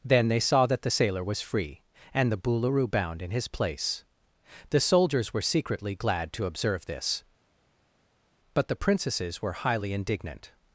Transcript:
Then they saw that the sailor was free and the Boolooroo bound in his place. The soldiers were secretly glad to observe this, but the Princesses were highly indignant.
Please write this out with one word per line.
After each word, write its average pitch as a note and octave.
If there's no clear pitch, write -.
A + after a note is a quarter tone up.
Then B2
they A2+
saw C3
that B2
the B2
sailor F#2+
was G#2
free D#2+
and C3
the A2
Boolooroo A#2+
bound E2+
in F2
his A#2+
place. -
The D3
soldiers D3
were G#2
secretly G#2
glad F2
to G#2
observe F#2
this, -
but C#3+
the B2
Princesses -
were F#2
highly G#2
indignant. G2